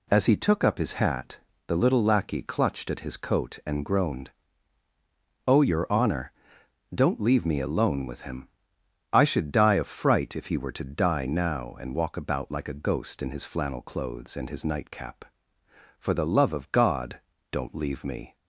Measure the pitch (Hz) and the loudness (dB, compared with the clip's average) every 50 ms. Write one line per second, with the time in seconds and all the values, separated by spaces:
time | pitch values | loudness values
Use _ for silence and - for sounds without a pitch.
0 | _ _ 104 104 - - 107 - - - 208 - - 113 - - 82 76 - - | _ _ 2 4 6 4 2 4 4 2 2 4 4 0 2 0 -4 -4 0 0
1 | 113 85 67 64 67 _ - - _ _ _ _ _ - 85 85 107 127 131 123 | 0 0 0 -2 -6 _ -20 -20 _ _ _ _ _ -2 0 2 4 4 4 4
2 | 107 110 107 101 - - - 69 - - - - 135 101 - - - - 85 - | 4 4 2 2 2 0 -6 -6 -6 -6 -2 0 0 0 0 -4 -6 -6 -6 -4
3 | - 76 - - - - 110 80 64 62 - - _ 73 73 73 71 - 98 98 | -4 -8 -8 -8 -4 0 0 0 0 -2 -10 -10 _ -4 -2 -2 0 0 0 0
4 | 92 78 69 64 67 - _ _ _ _ _ _ _ _ _ _ _ _ _ _ | 2 0 -2 -6 -8 -12 _ _ _ _ _ _ _ _ _ _ _ _ _ _
5 | _ _ _ _ _ _ _ _ _ 131 135 147 147 113 80 80 - - 104 107 | _ _ _ _ _ _ _ _ _ 4 6 6 6 4 2 0 0 0 2 2
6 | 123 113 76 65 69 - _ _ _ _ - - _ _ _ _ _ _ 92 - | 2 2 0 -2 -4 -8 _ _ _ _ -20 -20 _ _ _ _ _ _ 0 2
7 | 131 160 - - 104 117 131 117 82 85 78 69 67 67 78 95 113 101 73 69 | 2 2 2 2 2 4 4 4 4 2 0 0 0 0 2 2 2 2 2 0
8 | 67 62 60 62 - - 64 65 65 _ _ _ _ _ _ _ _ _ _ _ | -2 -4 -8 -10 -10 -10 -10 -10 -12 _ _ _ _ _ _ _ _ _ _ _
9 | _ _ - 113 143 143 - 107 80 73 - 110 107 107 101 85 73 - - - | _ _ 4 4 4 6 2 0 -2 2 4 4 6 6 6 4 0 -2 -8 -2
10 | - 143 123 85 69 - - 82 - - 90 69 64 67 62 - 69 67 71 - | 2 2 4 4 2 -2 -6 -10 -4 -2 -2 -2 -2 -4 -6 -6 -8 -8 -2 0
11 | 98 87 80 73 67 65 76 87 87 85 76 67 60 58 - - 62 64 67 78 | 0 2 2 0 -2 0 0 0 0 0 -2 -2 -6 -8 -10 -10 -8 -4 -2 -2
12 | 82 80 - - 76 - 73 69 67 _ 73 73 - - 71 71 - 110 87 65 | -2 -2 -4 -8 -4 -4 -4 -4 -4 _ -6 -6 -6 -8 -10 -4 -2 -2 -2 -2
13 | 55 - - - 71 64 67 73 - - - 85 73 71 65 62 - - - - | -2 -8 -8 -6 -6 -6 -6 -6 -10 -6 -4 -4 -2 -2 -4 -6 -10 -8 -6 -6
14 | 67 64 60 60 58 - - 73 65 64 73 69 - 78 76 76 - _ - - | -6 -4 -6 -8 -10 -10 -8 -8 -6 -6 -8 -4 -2 -2 -2 -2 -6 _ -14 -12
15 | 65 60 - _ - _ _ _ _ _ _ _ _ _ _ - - - _ _ | -12 -12 -12 _ -20 _ _ _ _ _ _ _ _ _ _ -20 -20 -20 _ _
16 | - - 90 82 78 78 95 131 143 95 78 73 69 _ - 120 120 98 76 64 | -4 -2 0 0 0 2 2 2 2 2 0 -6 -6 _ 2 2 2 2 2 -2
17 | 62 60 - - _ _ _ _ _ _ - 73 64 60 - 80 76 71 67 67 | -6 -8 -12 -16 _ _ _ _ _ _ -6 -6 -6 -4 -6 -4 -4 -4 -4 -4
18 | - 69 64 57 58 - _ _ _ | -6 -8 -8 -8 -10 -14 _ _ _